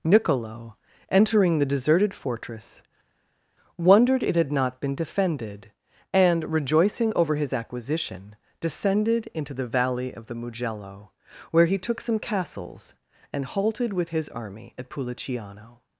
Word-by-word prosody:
Niccolo, 120 Hz, -, +2 dB, 0.3 s
entering 195 Hz, -4 st, +5 dB
the 145 Hz, -, +3 dB
deserted 155 Hz, +9 st, +2 dB
fortress, 115 Hz, -4 st, -8 dB, 1.0 s
wondered 225 Hz, +9 st, +6 dB
it -, -, 0 dB
had 165 Hz, -4 st, +2 dB
not 130 Hz, -2 st, -1 dB
been 140 Hz, -1 st, -2 dB
defended, 135 Hz, -, -3 dB, 0.4 s
and, 170 Hz, -4 st, +4 dB
rejoicing 160 Hz, -, +2 dB
over 155 Hz, -3 st, +2 dB
his 145 Hz, -2 st, -2 dB
acquisition, 115 Hz, -, -5 dB, 0.2 s
descended 210 Hz, +7 st, 0 dB
into 150 Hz, -3 st, -5 dB
the 130 Hz, -1 st, -4 dB
valley 125 Hz, +1 st, -1 dB
of 115 Hz, -1 st, -14 dB
the 120 Hz, -, -7 dB
Mugello, 110 Hz, -4 st, -7 dB, 0.4 s
where 165 Hz, +1 st, +6 dB
he 195 Hz, +3 st, 0 dB
took 225 Hz, +4 st, -4 dB
some 225 Hz, -2 st, -1 dB
castles, 185 Hz, -, -6 dB, 0.4 s
and 140 Hz, -1 st, -3 dB
halted 215 Hz, -, -1 dB
with 175 Hz, -3 st, -2 dB
his 160 Hz, -2 st, -2 dB
army 110 Hz, +2 st, -11 dB
at 125 Hz, 0 st, -10 dB
Pulicciano. 120 Hz, -4 st, -7 dB
145 Hz, 130 wpm, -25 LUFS, 120-185 Hz, 1.0 s, wondered